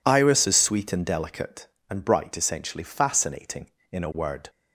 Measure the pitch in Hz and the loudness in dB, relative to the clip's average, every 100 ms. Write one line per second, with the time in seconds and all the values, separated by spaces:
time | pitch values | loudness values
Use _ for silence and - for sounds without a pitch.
0 | 131 139 143 131 - - - 107 98 92 | 6 6 6 4 4 4 4 0 -2 -2
1 | 87 82 78 - - - - _ _ 98 | -2 -2 -4 -8 -10 -10 -20 _ _ -6
2 | 101 92 - 85 - 78 - 82 82 - | 2 2 0 -4 -4 -4 -8 -10 -12 -2
3 | 139 - - 69 - - - _ _ 92 | 0 2 -2 -6 -10 -12 -12 _ _ -6
4 | 82 78 76 69 - _ _ | -6 -4 -6 -6 -12 _ _